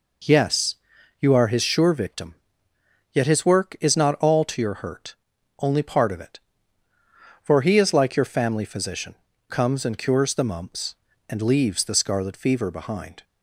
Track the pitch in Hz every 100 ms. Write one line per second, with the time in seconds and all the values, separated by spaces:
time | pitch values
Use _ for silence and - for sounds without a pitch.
0 | _ _ - 147 101 - - - _ _
1 | _ _ 139 127 117 120 - - 170 147
2 | 92 - 85 - _ _ _ _ _ _
3 | _ 143 135 151 180 185 190 - 151 160
4 | 147 147 156 156 151 - 110 95 87 82
5 | - - _ _ _ _ 143 147 143 147
6 | 117 87 82 - _ _ _ _ _ _
7 | _ _ - _ - 147 143 208 190 156
8 | 135 - 127 143 117 110 104 101 95 90
9 | - - _ _ _ - 123 135 127 107
10 | - 131 135 - 123 85 92 - - _
11 | _ _ - 107 110 139 123 90 - 101
12 | - 98 95 - 135 127 98 82 - 104
13 | 80 85 _ _